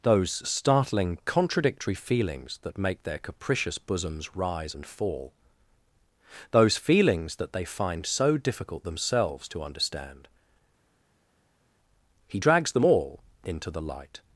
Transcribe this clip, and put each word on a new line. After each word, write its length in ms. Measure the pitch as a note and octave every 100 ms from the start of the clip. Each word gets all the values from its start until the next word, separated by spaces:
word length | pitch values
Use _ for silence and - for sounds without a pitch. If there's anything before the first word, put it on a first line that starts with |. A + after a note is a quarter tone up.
Those 380 | A#2+ G#2 F2+ -
startling, 760 | - - - C#3 C3+ G#2 F2+ E2+
contradictory 680 | - E3+ F3+ - D3 - -
feelings 640 | F#2+ - B2 F#2+ C#2 - -
that 160 | F2 -
make 240 | G2 F#2
their 160 | - D2+
capricious 580 | - - - C3 - -
bosoms 580 | - F#2 E2 D#2 D2+
rise 400 | F#2 F2+ E2+ D#2
and 140 | - C#2+
fall, 460 | - G#2 C#2+ C2+ _ _ _ _ _ _ _ _ _ _ - -
those 240 | A#2 A2 -
feelings 580 | - F#3 F3+ E2+ D#2+ -
that 160 | E2+
they 120 | F#2
find 420 | F2+ - F#2+ E2 E2
so 300 | - C#3 D3+
difficult 480 | C3+ - - E2+
themselves 640 | F2+ F2 - B2 F#2 C#2 -
to 160 | E2+
understand, 640 | D2 C#2 - D2 C#2 C2+ - _ _ _ _ _ _ _ _ _ _ _ _ _ _ _ _ _ _ _ _
he 100 | G2+
drags 340 | C#3+ E3+ D3+
them 140 | C#3 D#3+
all 380 | A#2+ C#2 F2 - _
into 280 | - D#2+ F2
the 100 | E2
light. 400 | D#2 C#2 C#2 - _